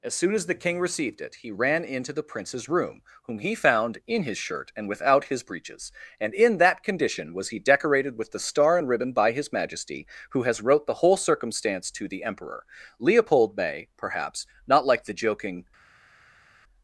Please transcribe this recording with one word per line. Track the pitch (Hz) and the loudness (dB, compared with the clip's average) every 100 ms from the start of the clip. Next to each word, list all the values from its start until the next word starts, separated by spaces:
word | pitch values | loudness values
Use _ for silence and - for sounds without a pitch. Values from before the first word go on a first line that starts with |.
As | - | -6
soon | - 180 | -2 0
as | 214 170 | 0 -2
the | |
King | 175 175 175 | -4 -2 -2
received | 180 - 127 - | -4 -2 -6 -6
it, | 76 | -14
he | - 120 | -12 -12
ran | 98 131 160 | -2 0 0
into | 165 131 127 | -2 -8 -6
the | 147 | -8
Prince's | - 113 95 127 120 | -8 -10 -8 -10 -2
room; | 175 98 50 _ - | -2 -2 -8 _ -20
whom | - 110 | -10 -6
he | 170 | -6
found | 226 151 113 117 110 - | 2 4 4 0 -6 -4
in | 226 | -4
his | 139 92 | -2 -6
shirt, | - 69 - | -6 -8 -10
and | - 104 | -10 -6
without | 101 135 139 | -2 4 4
his | 139 127 | 2 -6
breeches: | - 135 - - - - - _ | -6 -12 -12 -16 -18 -18 -20 _
and, | 110 | -6
in | 190 233 190 | 4 4 6
that | 175 180 | 4 4
condition, | - 185 117 - 78 | -4 0 -2 -2 -8
was | 87 95 | -8 -6
he | 110 | -2
decorated | 127 139 160 139 135 113 | 4 6 6 2 0 -6
with | 110 | -8
the | 104 | -6
star | - - 147 175 | -2 4 4 4
and | 139 | 2
ribbon | 120 127 | 0 0
by | 123 107 | 2 2
his | 120 147 | 0 -4
Majesty, | 107 80 82 - 71 - - - | -4 -4 -8 -12 -12 -14 -20 -6
who | 135 | -2
has | 120 113 | 0 0
wrote | 110 151 - | 2 2 2
the | 113 | 2
whole | 170 190 | 4 4
circumstance | - 151 117 - 107 92 - | 2 0 -2 -4 -4 -4 -8
to | - 98 | -10 -10
the | 95 | -6
Emperor. | 95 101 73 - _ - - _ | -8 -8 -12 -14 _ -20 -20 _
Leopold | 127 233 220 143 107 98 | 2 2 4 4 4 2
may, | 85 73 82 _ | -4 -4 -14 _
perhaps, | 98 - 73 - - _ - | -8 -6 -8 -10 -16 _ 2
not | 139 135 | 2 4
like | 117 | 0
the | - | 0
joking | 95 110 104 104 87 - _ _ _ _ _ _ _ _ _ _ _ | -4 -4 -2 -8 -10 -16 _ _ _ _ _ _ _ _ _ _ _